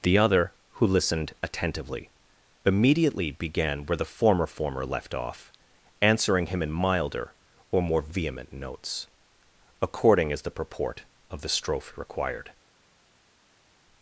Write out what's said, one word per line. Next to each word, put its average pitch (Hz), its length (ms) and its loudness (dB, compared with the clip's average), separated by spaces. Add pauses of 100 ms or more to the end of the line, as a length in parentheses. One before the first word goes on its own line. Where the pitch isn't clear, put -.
The 90 140 4
other, 98 360 4 (200)
who - 120 2
listened 85 480 0 (100)
attentively, 71 680 -6 (560)
immediately 107 680 4
began 76 540 -4
where 82 120 -2
the 80 80 -2
former 92 400 4
former 67 400 -4
left 65 280 -6
off, 60 380 -8 (500)
answering 104 460 4
him 90 140 -2
in 76 100 -4
milder 85 640 -2 (360)
or 95 120 2
more 80 200 0
vehement 76 520 -8
notes, - 540 -10 (760)
according 92 500 4
as 73 120 -4
the 82 80 -6
purport - 520 -8 (260)
of - 120 -10
the - 80 -8
strophe - 480 -4
required. 65 540 -8 (1500)